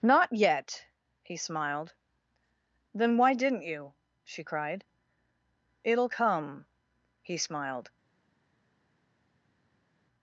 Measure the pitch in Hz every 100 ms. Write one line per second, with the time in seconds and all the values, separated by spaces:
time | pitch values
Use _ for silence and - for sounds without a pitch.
0 | 226 294 359 220 196 147 - - - _
1 | _ _ - 170 - 156 147 147 165 _
2 | _ _ _ _ _ _ _ _ _ 208
3 | 233 233 254 254 269 226 160 151 143 _
4 | _ _ - - 151 156 151 190 - _
5 | _ _ _ _ _ _ _ _ - 233
6 | 247 - 233 175 143 143 - _ _ _
7 | _ _ - 165 - 151 139 127 - _
8 | _ _ _ _ _ _ _ _ _ _
9 | _ _ _ _ _ _ _ _ _ _
10 | _ _